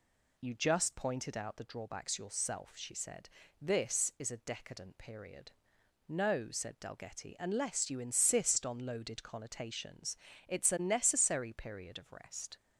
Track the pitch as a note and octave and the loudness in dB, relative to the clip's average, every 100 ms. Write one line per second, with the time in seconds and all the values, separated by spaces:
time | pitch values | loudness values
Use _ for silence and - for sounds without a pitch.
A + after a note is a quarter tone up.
0 | _ _ _ _ B2+ A#2 D#3 E3+ - - | _ _ _ _ -6 2 6 6 4 0
1 | C3 B2+ - A2 G#2+ - A2+ A#2+ A2 G2 | 0 0 -2 -4 -4 -6 -8 -6 -6 -6
2 | - - G2+ - - G2 F#2+ - - - | -4 -6 -4 -2 -2 -2 -6 -12 -8 -6
3 | - - - - - _ D3+ G3 A#2+ - | -6 -8 -14 -20 -20 _ 2 2 4 2
4 | - _ C3+ A#2+ - A#2 - A#2+ F#2 - | 0 _ -6 -4 -4 -6 -6 -12 -12 -14
5 | - A2 F#2 - - _ _ _ _ _ | -12 -10 -10 -14 -16 _ _ _ _ _
6 | - D#3+ G#3 E3 A2+ - A2 - G2+ G#2 | -6 2 4 2 0 -4 -6 -6 -10 -8
7 | F#2 - - - F3 G#3+ C#4 - - C3 | -10 -12 -14 -6 0 0 0 0 -2 -2
8 | B2 - - A#3+ E3 - C3 A#2+ B2 A#2 | 0 4 6 6 6 4 2 -4 -4 -4
9 | A2 A2+ - A#2 A2+ - A#2 - - - | -6 -8 -8 -8 -8 -8 -6 -6 -8 -6
10 | - - - - - F#3 - G#3+ F3+ A#3 | -6 -6 -12 -20 -6 2 4 4 4 6
11 | - - - D3 A#2 - A#2 G2+ F2 F2 | 6 8 6 4 0 -6 -8 -8 -8 -12
12 | F2 - - - - - _ | -14 -18 -12 -10 -10 -12 _